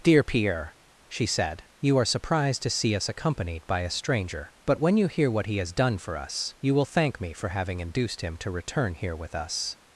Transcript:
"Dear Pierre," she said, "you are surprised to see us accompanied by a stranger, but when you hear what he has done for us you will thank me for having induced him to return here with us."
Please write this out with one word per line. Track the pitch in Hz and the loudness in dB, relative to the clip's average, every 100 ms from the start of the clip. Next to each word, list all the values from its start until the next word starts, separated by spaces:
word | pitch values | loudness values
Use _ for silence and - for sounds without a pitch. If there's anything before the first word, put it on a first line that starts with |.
"Dear | 175 151 | 8 6
Pierre," | - 120 104 82 78 - _ _ _ | 6 2 2 0 -6 -14 _ _ _
she | - 120 | -4 -2
said, | - 85 82 - _ | 0 -2 -4 -16 _
"you | 139 135 | 2 4
are | |
surprised | 113 - - 160 139 127 | 2 0 0 2 2 0
to | 120 | -2
see | - 117 | 0 2
us | 101 - | 0 -2
accompanied | - 160 143 85 82 - | -2 -2 -2 -4 -6 -2
by | 92 | -2
a | 90 | -2
stranger, | - - 120 90 78 - - | -4 -2 -2 -2 -8 -12 -6
but | - 139 | 0 2
when | 160 214 | 4 4
you | 190 | 2
hear | - 139 | 2 2
what | 110 | 2
he | 101 101 | 0 -2
has | 85 | -2
done | 85 127 98 | 2 2 2
for | - 78 | -4 -8
us | 69 - - - | -6 -6 -8 -4
you | 135 | 2
will | 139 | 2
thank | 135 175 151 - | 2 2 0 -2
me | - | -8
for | - 101 | -6 -4
having | 95 95 90 | -2 -2 -4
induced | 85 104 117 - | -4 -2 -2 -4
him | 85 82 | -6 -6
to | 104 | -6
return | 87 - - 110 | -6 -4 -2 -2
here | 85 92 | -2 -6
with | 82 80 | -6 -6
us." | 82 78 - - - _ | -8 -6 -6 -6 -10 _